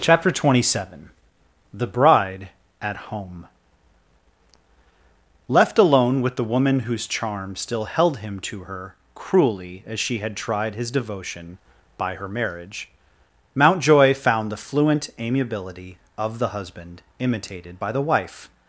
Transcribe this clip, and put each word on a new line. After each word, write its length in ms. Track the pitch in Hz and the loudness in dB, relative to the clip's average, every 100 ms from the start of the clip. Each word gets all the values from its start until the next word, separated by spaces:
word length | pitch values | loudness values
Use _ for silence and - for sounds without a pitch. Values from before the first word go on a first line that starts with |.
CHAPTER 300 | - 165 185 | 4 4 4
twenty 420 | - 147 127 117 | 0 2 4 2
seven 360 | 117 92 80 82 _ _ _ _ _ _ | -2 -6 -14 -20 _ _ _ _ _ _
THE 140 | 101 | -8
BRIDE 640 | 113 120 143 131 95 95 95 _ _ _ | -6 4 6 6 2 -8 -16 _ _ _
AT 160 | 104 98 | -8 -8
HOME 480 | - 110 92 90 78 _ _ _ _ _ _ _ _ _ _ _ _ _ _ _ _ _ _ _ - | -8 -10 -10 -14 -18 _ _ _ _ _ _ _ _ _ _ _ _ _ _ _ _ _ _ _ 2
LEFT 300 | 143 202 - | 4 4 4
alone 460 | 185 135 120 135 | 6 6 4 2
with 140 | 127 127 | 0 -2
the 60 | |
woman 360 | 113 123 139 135 | -2 2 2 0
whose 260 | 113 113 | -2 -6
charm 500 | - - 113 101 95 | -4 -6 -4 -6 -8
still 300 | 92 - 117 | -10 -6 -6
held 320 | 107 - 170 123 | -2 2 2 0
him 220 | 104 98 | -8 -8
to 220 | - 101 | -8 -12
her, 340 | 92 95 95 _ _ | -12 -12 -12 _ _
cruelly 680 | - - 185 139 98 90 92 | -18 2 4 4 0 -10 -14
as 140 | 110 110 | -10 -6
she 180 | - 117 | -4 -4
had 180 | 107 | -4
tried 380 | 101 - 104 110 | -6 -4 -2 -2
his 160 | 101 120 | -4 -4
devotion 680 | 131 107 98 92 87 85 92 _ _ _ - | -4 -4 -8 -10 -12 -14 -18 _ _ _ -6
by 160 | 92 | -6
her 120 | 92 98 | -6 -8
marriage, 640 | 107 110 85 90 107 - _ _ _ _ _ _ | -4 -4 -6 -12 -14 -16 _ _ _ _ _ _
Mountjoy 640 | 135 147 185 135 147 135 | 6 6 6 6 8 8
found 360 | 135 127 113 107 | 6 2 2 -2
the 60 | 104 | -8
fluent 520 | - 143 151 151 - - | -4 0 2 2 -2 -8
amiability 800 | 117 135 120 107 92 90 92 87 _ - | -2 -2 -2 -6 -8 -12 -16 -18 _ -6
of 220 | 110 117 | -6 -2
the 80 | 117 | -4
husband 560 | 101 92 - 85 87 _ _ | -4 -10 -14 -16 -18 _ _
imitated 600 | 127 113 - 92 87 92 | -2 -2 -6 -14 -14 -8
by 140 | 101 | -4
the 100 | 120 | -2
wife. 480 | 147 127 92 - - _ | 0 0 0 -14 -20 _